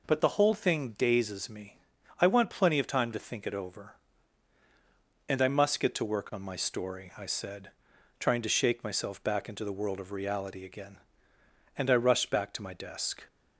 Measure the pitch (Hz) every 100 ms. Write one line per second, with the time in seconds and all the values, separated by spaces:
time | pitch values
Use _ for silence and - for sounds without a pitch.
0 | - 151 147 - 208 208 185 156 131 104
1 | 120 120 104 98 - 107 104 _ _ _
2 | _ - 185 233 226 - 180 147 - 135
3 | 120 110 - 113 98 98 92 104 98 -
4 | _ _ _ _ _ _ _ _ _ _
5 | _ _ - 135 131 143 143 - 131 -
6 | 110 104 - 101 95 92 - - 92 92
7 | 92 - 98 - 101 101 98 _ _ _
8 | _ _ - 120 110 - 123 120 107 -
9 | 107 98 - 104 - 104 104 95 104 95
10 | 92 98 98 101 98 95 92 - 98 98
11 | _ _ _ _ _ _ _ - 135 123
12 | 123 120 - 107 101 - 98 92 92 -
13 | - - - _ _